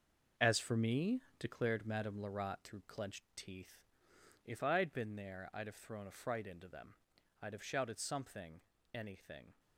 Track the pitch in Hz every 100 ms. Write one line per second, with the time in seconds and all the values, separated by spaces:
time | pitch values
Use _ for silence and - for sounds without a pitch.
0 | _ _ _ _ 117 110 - 113 113 127
1 | 185 254 - - - - 120 110 110 107
2 | 107 101 101 101 98 95 - 104 - -
3 | 101 - _ - - 92 90 - _ _
4 | _ - - - - 113 135 175 175 -
5 | 107 104 98 92 95 104 107 - - 107
6 | 98 - - 117 98 87 90 76 - -
7 | _ _ _ _ 107 104 - 139 120 107
8 | - 143 131 107 85 80 _ _ _ 117
9 | 107 95 - 71 62 - _